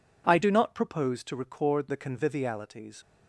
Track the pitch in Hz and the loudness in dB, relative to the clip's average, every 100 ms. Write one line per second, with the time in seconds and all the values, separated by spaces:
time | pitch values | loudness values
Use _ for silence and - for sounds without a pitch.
0 | _ _ - 170 202 202 - - 226 165 | _ _ 4 4 6 4 2 -2 -6 -2
1 | 131 123 - 131 127 - 147 147 143 139 | -2 -4 -8 -10 -10 -2 0 0 -2 -6
2 | 139 123 151 143 127 107 104 117 107 - | -6 -2 -2 -2 -4 -4 -10 -14 -16 -18
3 | _ _ | _ _